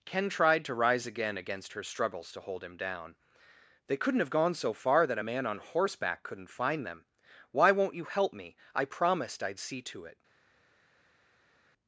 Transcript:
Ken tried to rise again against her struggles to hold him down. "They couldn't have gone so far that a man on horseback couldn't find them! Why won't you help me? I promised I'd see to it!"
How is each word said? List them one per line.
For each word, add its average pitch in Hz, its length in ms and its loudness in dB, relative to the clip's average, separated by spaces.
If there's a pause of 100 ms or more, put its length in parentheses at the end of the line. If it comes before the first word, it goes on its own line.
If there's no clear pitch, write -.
Ken 196 240 -2
tried 160 360 4
to 139 80 -4
rise 117 320 4
again 107 320 -4
against 95 360 -8
her 104 100 -6
struggles 95 480 -4
to 95 100 -12
hold 92 220 -8
him 90 120 -12
down. 87 400 -8 (720)
"They 135 100 0
couldn't 262 220 0
have 147 120 0
gone 160 240 2
so 120 180 -2
far 151 320 4
that 120 140 -2
a 104 40 -2
man 120 240 -2
on 104 140 -2
horseback 131 640 -2
couldn't 98 260 -12
find 135 360 -2
them! 85 200 -12 (460)
Why 170 220 8
won't 196 220 2
you 165 100 -8
help 196 260 0
me? 90 240 -14 (180)
I 139 120 0
promised 170 580 0
I'd 101 160 -4
see 127 220 -8
to 98 240 -12
it!" 80 120 -16 (1700)